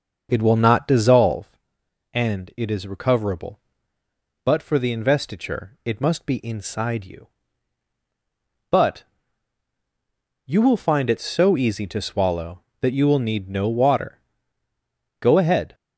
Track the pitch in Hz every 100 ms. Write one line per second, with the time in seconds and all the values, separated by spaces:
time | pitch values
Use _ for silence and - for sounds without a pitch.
0 | _ _ _ 120 110 113 117 117 - 131
1 | 107 127 98 - - _ _ _ _ _
2 | _ 120 117 98 92 - 110 104 95 98
3 | 131 123 104 90 87 101 _ _ _ _
4 | _ _ _ _ - 151 - 147 123 117
5 | 113 143 - 98 - - 95 _ - 104
6 | 147 165 - 127 117 110 - - 117 117
7 | 92 - - _ _ _ _ _ _ _
8 | _ _ _ _ _ _ _ 190 117 -
9 | _ _ _ _ _ _ _ _ _ _
10 | _ _ _ _ - 175 254 226 - 147
11 | 120 113 - - 190 156 123 101 101 107
12 | - - 92 85 82 90 _ _ 135 135
13 | 143 147 113 107 95 98 104 117 135 131
14 | - _ _ _ _ _ _ _ _ _
15 | _ _ 120 170 165 160 80 _ _